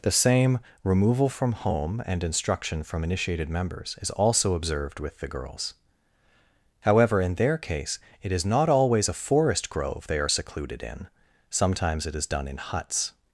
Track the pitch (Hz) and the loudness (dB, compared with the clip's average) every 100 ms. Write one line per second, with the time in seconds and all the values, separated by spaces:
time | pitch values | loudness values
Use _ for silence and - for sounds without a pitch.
0 | 104 - 127 127 131 123 - _ 95 92 | 2 4 4 6 4 2 -4 _ 2 4
1 | 104 123 139 - 127 110 104 78 78 113 | 6 4 2 0 -4 0 -2 0 -2 -4
2 | - 90 82 80 - 95 - 80 76 85 | -4 -2 -2 -2 -2 -2 -2 -6 -4 -4
3 | 80 92 - 85 80 85 90 - - - | -2 -2 -2 -4 -2 -4 -4 -8 -12 -8
4 | - - 107 - 101 87 80 73 71 - | -8 2 4 4 2 0 0 -4 -4 -6
5 | 76 - 82 65 65 - - - _ _ | -10 -8 -8 -8 -10 -10 -12 -12 _ _
6 | _ _ _ _ _ _ _ _ 107 107 | _ _ _ _ _ _ _ _ 4 6
7 | 117 104 90 87 120 160 - 78 - - | 6 4 0 0 0 0 -4 -6 -6 -10
8 | _ _ 98 92 98 120 160 139 131 113 | _ _ -4 -2 0 2 4 4 4 2
9 | 101 - - 143 156 90 - 78 69 - | 0 -4 2 4 4 0 -4 -4 -4 -6
10 | - 78 73 - - - 69 60 57 62 | -4 -2 0 -2 -4 -10 -8 -8 -10 -12
11 | - _ _ _ _ - 95 95 87 80 | -14 _ _ _ _ 0 2 2 0 -2
12 | 80 76 - 71 69 67 - 90 - - | -4 -6 -4 -4 -6 -10 -8 -8 -4 -6
13 | - _ _ | -6 _ _